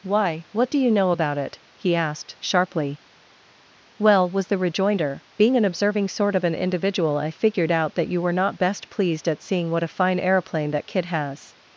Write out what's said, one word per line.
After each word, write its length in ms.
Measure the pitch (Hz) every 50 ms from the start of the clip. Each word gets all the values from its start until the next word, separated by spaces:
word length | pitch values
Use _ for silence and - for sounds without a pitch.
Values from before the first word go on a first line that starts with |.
| -
"Why, 440 | 185 202 214 208 180 156 165 165 -
what 200 | - 208 247 -
do 80 | - 285
you 100 | 262 240
know 220 | 220 202 190 180
about 280 | 175 160 160 147 147
it?" 220 | 143 139 - - - _ _ _
he 200 | _ - 185 170
asked, 440 | 170 165 151 151 - - - - -
sharply. 640 | - - - 180 185 - - 170 147 139 147 - _ _ - - _ _ - _ _ - _ _ _ _ _ - _ _ _ -
"Well," 320 | 208 214 208 190 180 175
was 160 | 185 196 185
the 120 | - 208 185
rejoinder, 680 | 185 175 160 - 190 202 208 190 160 139 139 151 - _ _ -
"being 180 | 208 240 262
an 80 | 247 214
observing 440 | 196 170 - 202 208 202 208 202 185
sort 260 | - - 202 208 196
of 80 | 185 175
an 100 | 170 165
individual 640 | - - 185 185 170 180 196 196 - 170 156 147 143
I 140 | 143 156
figured 400 | 156 - - 214 - - 165 160
out 240 | 170 165 160 151 -
that 120 | 185 151 -
you 140 | 180 175
were 100 | 170 175
not 280 | 175 180 185 202 196 -
best 300 | 185 180 202 - - _
pleased 380 | - - 196 175 165 156 - 165
at 140 | 151 -
seeing 300 | - - 185 180 170 165
what 100 | 165 170
a 60 | 170 160
fine 320 | - - 180 185 185 180
aeroplane 500 | - 180 190 185 170 - - 160 151 151
that 160 | 147 147 -
kid 200 | - - 196 175
has. 500 | 170 180 156 147 143 139 - - - - _ _ _ _